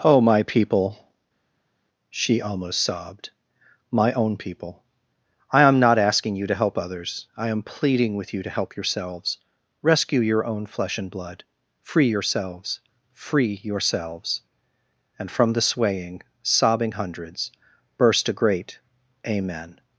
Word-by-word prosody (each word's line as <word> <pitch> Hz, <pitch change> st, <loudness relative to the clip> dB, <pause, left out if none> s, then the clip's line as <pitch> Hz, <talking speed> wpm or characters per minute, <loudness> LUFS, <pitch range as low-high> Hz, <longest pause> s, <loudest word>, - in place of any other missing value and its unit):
"Oh, 150 Hz, -4 st, +8 dB
my 115 Hz, -3 st, +6 dB
people!" 105 Hz, -3 st, 0 dB, 1.0 s
she 115 Hz, 0 st, +1 dB
almost 95 Hz, -3 st, -3 dB
sobbed. -, -, -4 dB, 0.6 s
"My 115 Hz, 0 st, +3 dB
own 110 Hz, -4 st, 0 dB
people, 90 Hz, -3 st, -12 dB, 0.7 s
I -, -, +7 dB
am 135 Hz, -1 st, +8 dB
not 120 Hz, -2 st, +7 dB
asking 105 Hz, 0 st, +2 dB
you 100 Hz, +1 st, -4 dB
to 100 Hz, -, 0 dB
help 100 Hz, -1 st, -1 dB
others; 85 Hz, 0 st, -6 dB
I 115 Hz, +1 st, -3 dB
am 110 Hz, -1 st, -2 dB
pleading 125 Hz, -7 st, 0 dB
with 100 Hz, 0 st, -8 dB
you 95 Hz, -, -4 dB
to -, -, -8 dB
help -, -, -5 dB
yourselves. 90 Hz, -1 st, -3 dB, 0.4 s
Rescue 155 Hz, -3 st, +3 dB
your 110 Hz, -1 st, +1 dB
own 105 Hz, -2 st, -5 dB
flesh 110 Hz, -, -4 dB
and 95 Hz, -3 st, -7 dB
blood 90 Hz, -3 st, -11 dB, 0.4 s
free 145 Hz, -7 st, +3 dB
yourselves 100 Hz, 0 st, -3 dB, 0.3 s
free 125 Hz, -8 st, -1 dB
yourselves!" 85 Hz, -5 st, -2 dB, 0.8 s
And -, -, -9 dB
from 115 Hz, -1 st, +3 dB
the 115 Hz, -, 0 dB
swaying 95 Hz, -6 st, 0 dB, 0.2 s
sobbing 115 Hz, -1 st, +3 dB
hundreds 85 Hz, -4 st, -7 dB, 0.5 s
burst -, -, +5 dB
a -, -, 0 dB
great 100 Hz, -3 st, -1 dB, 0.5 s
"Amen!" 90 Hz, -6 st, -5 dB
105 Hz, 135 wpm, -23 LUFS, 95-115 Hz, 1.0 s, Oh